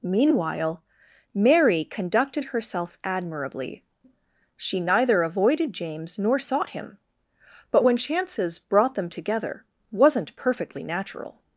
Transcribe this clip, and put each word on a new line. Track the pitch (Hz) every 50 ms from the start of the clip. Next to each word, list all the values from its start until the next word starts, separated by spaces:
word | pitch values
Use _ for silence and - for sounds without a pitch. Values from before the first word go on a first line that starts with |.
| -
Meanwhile, | 180 185 208 277 311 302 208 160 160 160 165 160 160 165 - _ _ _ _ _ _ _ _ _ _ _
Mary | 196 202 247 311 339 320 240 180 160 156
conducted | _ - - 185 180 208 220 277 277 - 302 -
herself | - - 233 220 - - 180 175 175 - _ -
admirably. | 190 185 185 180 170 160 147 139 139 - 131 131 - - - _ _ _ _ _ _ _ _ _ _ _ _ _ _ _
She | _ - - - 185
neither | 170 175 185 220 262 247 220 180 170
avoided | 165 170 196 190 233 311 - 330 262 175
James | - 170 160 151 156 160 165 - -
nor | 196 214 262 269
sought | - - 262 294 - -
him, | - - - - 202 _ _ _ _ _ _ _ _ _ _ - - - _ _
but | - - 220
when | 254 240
chances | 240 - - 302 349 381 - - - 185 170 165 -
brought | _ _ 196 202 233 262 262
them | - 180 170
together, | - - 160 - 220 226 180 - - - _ _ _ _ _ _
wasn't | 220 190 262 302 294 226 156 - _
perfectly | - - 254 247 - - - - 143 -
natural. | 156 165 185 196 - - - - - - _ _ _ _